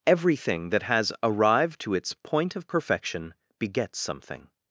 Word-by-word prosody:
Everything 145 - +3
that 105 - +2
has 115 -3 +2
arrived 115 +9 +4
to 105 - -4
its 90 - -2
point 165 +5 -2
of 190 -4 -8
perfection 90 - -2 0.2
begets 110 -4 -3
something. - - -7
115 Hz, 140 wpm, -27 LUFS, 100-165 Hz, 0.2 s, arrived